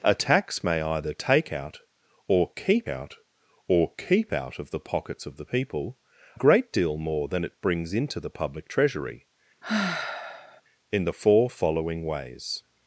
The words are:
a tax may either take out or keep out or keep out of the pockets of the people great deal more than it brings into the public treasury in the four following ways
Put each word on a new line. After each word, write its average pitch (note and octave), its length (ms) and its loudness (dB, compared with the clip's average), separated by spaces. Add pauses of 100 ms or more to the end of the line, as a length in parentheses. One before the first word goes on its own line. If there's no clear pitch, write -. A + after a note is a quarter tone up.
a G2+ 120 6
tax - 480 0
may E2 180 2
either D#2 320 -2
take - 400 2
out - 280 -10 (460)
or F2+ 260 4
keep A3 360 0
out C2+ 300 -8 (480)
or E2+ 280 4
keep - 380 0
out C2 260 -6
of D2+ 120 -12
the D#2 100 -6
pockets - 460 -6
of C#2 100 -12
the D2+ 80 -12
people A#2+ 540 -6 (340)
great F#3 380 4
deal E2 260 0
more D#2 300 -2
than F2 160 -2
it - 180 -8
brings E2+ 320 0
into A#2+ 280 -4
the - 100 -10
public D#2 380 -8
treasury C#2 580 -2 (1700)
in G2+ 100 0
the E2 100 -2
four A2 380 4
following E2 560 -2
ways C2 560 -8 (240)